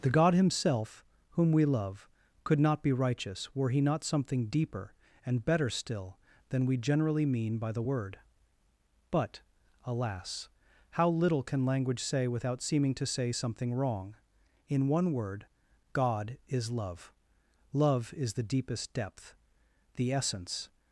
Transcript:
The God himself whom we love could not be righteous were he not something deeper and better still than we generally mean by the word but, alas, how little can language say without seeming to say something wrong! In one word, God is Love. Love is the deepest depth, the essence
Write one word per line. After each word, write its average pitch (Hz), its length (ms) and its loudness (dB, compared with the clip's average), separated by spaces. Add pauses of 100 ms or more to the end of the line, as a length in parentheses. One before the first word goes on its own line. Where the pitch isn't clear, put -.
The 135 80 0
God 160 240 6
himself 170 680 2 (280)
whom 170 200 4
we 156 120 6
love 104 460 -2 (340)
could 156 160 2
not 151 220 2
be 143 100 2
righteous 123 640 -2
were 135 140 0
he 135 120 2
not 143 220 0
something 127 440 -2
deeper 107 480 -4 (280)
and 123 220 -2
better 160 240 2
still 95 480 -8 (320)
than 131 160 0
we 131 120 0
generally 151 480 0
mean 113 340 0
by 113 120 -4
the 113 120 -4
word 113 360 -4 (920)
but, 151 280 0 (460)
alas, 117 640 -4 (420)
how 170 180 4
little 165 320 2
can 135 240 0
language 131 340 0
say 131 280 0
without 123 340 -2
seeming 139 320 2
to 135 140 -2
say 120 240 -2
something 120 420 -2
wrong! 110 440 -2 (520)
In 135 180 2
one 165 280 2
word, 104 320 -6 (480)
God 120 420 0 (100)
is 120 240 -4
Love. 101 440 -6 (580)
Love 139 420 2
is 131 200 -4
the 127 80 -2
deepest 127 500 -4
depth, - 420 -8 (640)
the 127 160 0
essence 110 560 -4 (240)